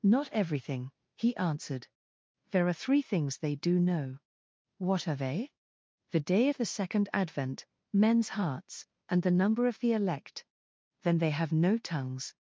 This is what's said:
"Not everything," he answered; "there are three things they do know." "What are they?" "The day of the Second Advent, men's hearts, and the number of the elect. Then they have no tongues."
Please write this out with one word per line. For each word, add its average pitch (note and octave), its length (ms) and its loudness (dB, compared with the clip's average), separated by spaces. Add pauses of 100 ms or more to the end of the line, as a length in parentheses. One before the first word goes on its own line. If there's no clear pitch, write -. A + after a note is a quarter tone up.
"Not B3 280 4
everything," C#3+ 600 -4 (240)
he A#3+ 200 0
answered; D3 520 -4 (640)
"there F3 180 2
are F3 60 0
three C#4 280 2
things D3+ 360 -2
they D3 180 -2
do F3 240 2
know." D#3 380 0 (600)
"What F#3 300 -2
are D#3 80 -2
they?" C#3 360 -4 (580)
"The E3 100 0
day G3 300 2
of C#4+ 100 0
the A3+ 80 -2
Second G3+ 460 -2
Advent, C#3+ 540 -4 (260)
men's A3 380 4
hearts, - 580 -6 (220)
and F3+ 120 2
the F3+ 100 2
number G#3+ 360 2
of A#3 120 -4
the A#3+ 120 0
elect. G3 540 -4 (560)
Then E3+ 160 2
they D#3+ 140 2
have D3+ 200 -2
no F3 260 4
tongues." C3 560 -6 (200)